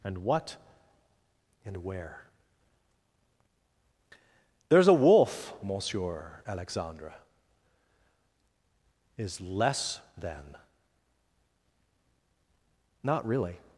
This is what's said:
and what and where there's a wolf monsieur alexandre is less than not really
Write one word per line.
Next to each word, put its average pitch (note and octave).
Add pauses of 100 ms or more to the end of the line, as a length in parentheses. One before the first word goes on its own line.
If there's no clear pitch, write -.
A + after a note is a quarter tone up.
and F#2
what C3 (1080)
and G2
where F#2 (2500)
there's F3+
a G3
wolf E3
monsieur F2+
alexandre E2 (2000)
is G2
less G2+ (160)
than D2 (2500)
not C#3
really A2 (180)